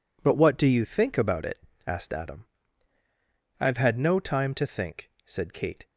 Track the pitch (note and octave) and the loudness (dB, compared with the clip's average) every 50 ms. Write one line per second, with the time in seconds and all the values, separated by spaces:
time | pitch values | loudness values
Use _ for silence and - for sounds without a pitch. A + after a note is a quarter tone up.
0 | _ _ _ _ _ C#3+ A#2 C3+ D#3+ D#3 C3+ - D3 C3+ B2+ A#2+ A2 - - - | _ _ _ _ _ 2 4 6 4 4 4 4 2 4 4 2 0 -2 0 0
1 | A3 C4+ - - A2 G2 F2+ D#2+ D#2+ - - - - _ _ _ _ - F2 F2 | 0 2 2 -2 0 0 -2 -2 -4 -8 -10 -10 -16 _ _ _ _ -6 -6 -6
2 | - - - D#2 E2 C#2+ C#2+ E2+ G#2+ _ _ _ _ _ _ _ _ _ _ _ | -6 -8 -8 -8 -8 -10 -12 -16 -18 _ _ _ _ _ _ _ _ _ _ _
3 | _ _ _ _ _ _ _ _ _ _ _ _ C#3 C3+ B2+ A#2+ C3 B2 A2+ A#2+ | _ _ _ _ _ _ _ _ _ _ _ _ -2 -2 0 2 2 2 2 2
4 | B2+ E3 F#3 F#3+ - - D3+ C3+ C3+ C3+ C3 - D3 - - - F#2 E2 - - | 0 0 0 0 -2 -2 -2 -2 -2 -2 -2 -4 -6 -6 -4 -6 -6 -6 -8 -16
5 | - _ _ _ _ - - - F2 F2 - - - F2 E2+ _ - _ _ | -20 _ _ _ _ -10 -6 -6 -6 -6 -6 -8 -8 -8 -8 _ -20 _ _